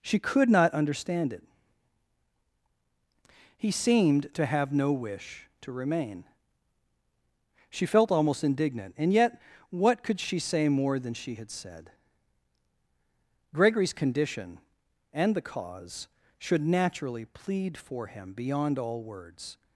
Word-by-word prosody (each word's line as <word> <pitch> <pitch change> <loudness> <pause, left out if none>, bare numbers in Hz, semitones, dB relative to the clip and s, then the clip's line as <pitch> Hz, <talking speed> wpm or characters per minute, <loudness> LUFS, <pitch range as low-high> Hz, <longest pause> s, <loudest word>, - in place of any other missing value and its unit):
She 215 - 0
could 275 +5 +3
not 170 -6 +7
understand 150 +1 -1
it. - - -13 2.1
He 215 - -1
seemed 160 -11 +3
to 155 -2 0
have 145 -1 -1
no 140 0 +2
wish 115 -8 -7
to 135 - -12
remain. 130 - -5 1.4
She 180 - -3
felt 220 +4 +5
almost 150 -2 +2
indignant, 135 - -2
and 165 +5 +2
yet 235 +2 +4 0.3
what 215 +7 +2
could 220 -5 -2
she 180 - -2
say 155 -1 0
more 135 -1 +1
than 120 -2 -7
she 120 +1 -9
had 110 -1 -14
said? 85 -7 -13 1.6
Gregory's 195 +2 +4
condition, 135 - -3 0.5
and 185 +8 +2
the 170 - -2
cause, 90 - -11 0.3
should 170 -4 0
naturally 155 -9 -1
plead 190 - -6
for 120 -4 -10
him 95 -2 -15
beyond 140 +5 -2
all 115 -1 -6
words. 95 -6 -14
145 Hz, 125 wpm, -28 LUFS, 120-180 Hz, 2.1 s, not